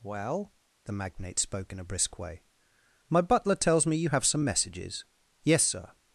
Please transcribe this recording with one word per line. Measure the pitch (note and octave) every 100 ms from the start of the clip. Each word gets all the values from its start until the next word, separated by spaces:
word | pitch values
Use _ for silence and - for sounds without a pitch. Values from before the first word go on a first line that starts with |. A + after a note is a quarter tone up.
"Well?" | G2+ G#2 G#2+ F3 G#3 _ _ _
the | -
magnate | G2+ F#2+ - F#2 -
spoke | - G2 F#2
in | F#2+
a |
brisk | F2 F#2+ - -
way. | E2+ E2+ _ _ _ _ _ _ _
"My | E3+
butler | F3+ B3 G3+
tells | F#3+ F3 D#3+
me | D#3
you | D#3+ E3
have | C#3+
some | - E3
messages." | C#3+ F#2 F#2+ F2+ F#2 - - _ _ _
"Yes, | C#3+ D#3+
sir." | - F#2 - _ _